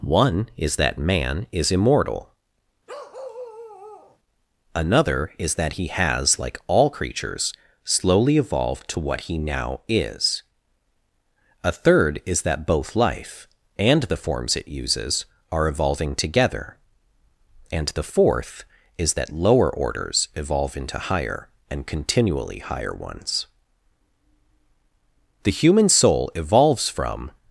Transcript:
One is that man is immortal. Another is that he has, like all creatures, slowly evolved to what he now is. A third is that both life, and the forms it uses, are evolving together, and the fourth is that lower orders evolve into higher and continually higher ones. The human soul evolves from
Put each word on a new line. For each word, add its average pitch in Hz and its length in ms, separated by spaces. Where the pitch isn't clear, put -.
One 95 560
is 76 180
that 71 220
man 76 540
is 80 200
immortal. 95 580
Another 80 640
is 85 160
that 78 200
he 87 120
has, 67 520
like 62 280
all 127 240
creatures, - 640
slowly 110 520
evolved 65 520
to - 100
what 71 220
he 85 160
now 69 500
is. 82 560
A 87 80
third 95 540
is 90 160
that 78 260
both 78 280
life, - 520
and 127 240
the 82 140
forms 62 400
it - 100
uses, 65 580
are 78 180
evolving 71 460
together, - 600
and 80 180
the - 140
fourth - 640
is 82 160
that - 200
lower 95 360
orders 53 680
evolve 71 400
into 67 220
higher - 520
and 71 160
continually 71 720
higher - 360
ones. - 520
The 104 100
human 196 360
soul 69 460
evolves 110 540
from 60 420